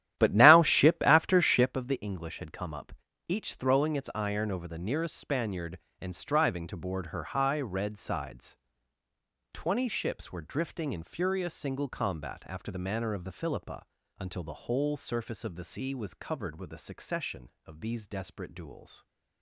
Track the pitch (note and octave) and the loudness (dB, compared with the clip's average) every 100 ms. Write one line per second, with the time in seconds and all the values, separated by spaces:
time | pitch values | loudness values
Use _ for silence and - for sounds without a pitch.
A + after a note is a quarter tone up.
0 | _ _ G#2+ G2 C3+ E3+ D#3+ - C#3 - | _ _ 4 10 12 12 8 6 6 6
1 | - D#3 - F#3 - - B2 C3+ B2 C#3 | 6 6 6 4 6 4 4 2 -2 -2
2 | G#2 F#2 E2 - D#2+ - E2 D2+ - - | -2 -4 -6 -8 -10 -8 -6 -6 -10 -16
3 | _ _ - G#3 - - C3 C3+ D#3 D3 | _ _ -4 -2 -2 -2 2 4 4 0
4 | - G#2+ G#2 G#2 G#2+ F#2 E2+ D#2+ F#2 D3+ | -2 -2 0 2 0 0 -2 -4 -2 -2
5 | E3 - - C3 A2 F#2 E2+ F2 _ _ | -2 -4 -2 -2 0 -2 -4 -8 _ _
6 | F#2 F2 - D3+ D3 F2 E2+ F#2 F#2 F#2+ | -8 -6 0 2 2 0 -6 -6 -4 -4
7 | D2 F2+ - C#3 C3+ D3+ A#2+ F#2+ G#2 G#2 | -4 -6 -4 0 0 0 -2 -2 -2 -4
8 | - E2+ C#2+ B1+ - - _ _ _ _ | -4 -4 -4 -10 -14 -16 _ _ _ _
9 | _ _ _ _ _ - D#3+ G#3+ B3+ - | _ _ _ _ _ -6 -2 0 -2 -2
10 | D3 - - F2 D#2 D3 E3+ - D3+ F2+ | -4 -4 -8 -10 -4 -4 -4 -4 -4 -4
11 | - - F3+ F#3+ F3 - C#3+ C3 C#3+ - | -6 -4 -2 0 -4 -4 -4 -2 -4 0
12 | A2 E2 C#2+ - - F#2+ - F#2 F#2 A2+ | -2 0 -6 -10 -10 -8 -6 -4 -2 -2
13 | A2+ G2+ F2+ - E3 A#2 - - - _ | -2 -2 -6 -4 -4 -4 -6 -12 -12 _
14 | _ _ F#2 F#2 D#2 D2 - B2+ D3 D3 | _ _ -6 -4 -6 -8 -2 0 0 -2
15 | - A#2+ - A2 A2 E2+ F2 - C3 C3+ | -2 -4 -4 -6 -6 -6 -6 -4 -4 -4
16 | G#2 - - D3+ F#2 D#2 F2+ D#2+ - - | -6 -6 -6 -4 -6 -6 -10 -8 -8 -6
17 | - E3+ - C#2+ A#1+ _ - D#2+ A2 A#2 | -6 -4 -4 -8 -14 _ -18 -8 -4 -4
18 | G2+ G2 F2 - F#2 F2+ D#2 G#1+ - - | -4 -6 -6 -8 -10 -10 -12 -14 -16 -20
19 | _ _ _ _ | _ _ _ _